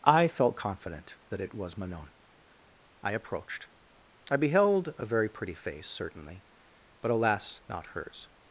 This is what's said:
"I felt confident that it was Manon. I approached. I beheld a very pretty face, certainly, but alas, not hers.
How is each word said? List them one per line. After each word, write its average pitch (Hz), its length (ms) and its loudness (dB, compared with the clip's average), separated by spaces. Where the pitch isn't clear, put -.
"I 160 240 8
felt 123 280 2
confident 92 600 -8
that - 100 -6
it 95 140 -6
was 92 240 -8
Manon. 90 320 -8
I 101 80 0
approached. - 560 -6
I 139 40 4
beheld 170 640 4
a 120 80 -6
very 110 240 2
pretty 95 240 -8
face, 78 340 -8
certainly, 82 560 -10
but 117 100 0
alas, 113 580 2
not - 180 -8
hers. - 400 -10